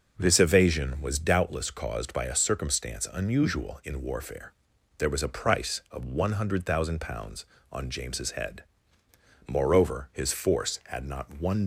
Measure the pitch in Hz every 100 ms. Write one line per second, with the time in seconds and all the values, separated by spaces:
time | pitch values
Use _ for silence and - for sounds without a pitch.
0 | _ - 92 87 87 95 92 78 67 65
1 | 67 71 80 90 - - - - 57 57
2 | 58 65 64 62 - 107 - - 58 60
3 | - 90 98 131 147 78 50 - - 71
4 | 64 62 - 50 - _ _ _ _ -
5 | 76 69 71 - 113 101 - - _ 67
6 | 62 67 101 104 104 95 90 80 80 80
7 | - 58 52 - - _ _ - 65 64
8 | 64 64 60 - 50 - - _ _ _
9 | _ _ _ _ - 69 67 92 87 64
10 | - - 65 - - 67 - - - 62
11 | 65 65 - 71 87 104